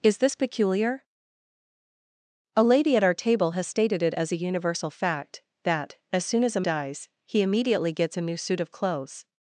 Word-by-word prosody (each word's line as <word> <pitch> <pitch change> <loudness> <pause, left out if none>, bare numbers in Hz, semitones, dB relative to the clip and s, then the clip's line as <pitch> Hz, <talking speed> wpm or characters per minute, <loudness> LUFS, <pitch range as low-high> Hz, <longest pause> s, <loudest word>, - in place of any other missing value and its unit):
Is 215 -2 +5
this 265 +1 +3
peculiar? 235 0 0 1.5
A 220 - +7
lady 260 +4 +5
at 215 - +4
our 185 -1 +6
table 185 -2 +1
has 180 0 -4
stated 220 -3 +1
it 165 -1 +2
as 165 +1 -3
a 175 - 0
universal 170 -2 -2
fact, 155 -2 -4 0.2
that, 160 -5 -2
as 185 -2 0
soon 230 +4 +1
as 245 -4 +1
a 190 -1 0
dies, 150 -5 -4 0.2
he 215 - +1
immediately 205 -3 +1
gets 165 +1 -2
a - - -2
new 170 0 -4
suit 185 +1 -2
of 165 -1 -5
clothes. 160 -9 -5
185 Hz, 185 wpm, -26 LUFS, 170-220 Hz, 1.5 s, A